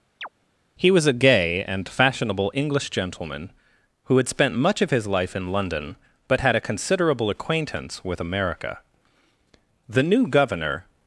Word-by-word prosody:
He 180 +1 +5
was 170 -5 +4
a 140 - +5
gay 100 -8 +4
and 95 -2 -6
fashionable 115 -7 +1
English 140 0 -2
gentleman, 85 -5 -7 0.5
who 130 - +2
had 130 -1 +2
spent 145 -4 +1
much 190 - +1
of 195 -7 0
his 115 -6 0
life 95 -1 -2
in 90 -2 -6
London, 90 -7 -4 0.3
but - - +2
had - - +3
a - - +1
considerable 155 - 0
acquaintance 160 - -5
with 90 -2 -6
America. 90 -1 -4 1.1
The 130 +1 +2
new 215 - +3
governor 125 - 0
120 Hz, 145 wpm, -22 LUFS, 95-145 Hz, 1.1 s, He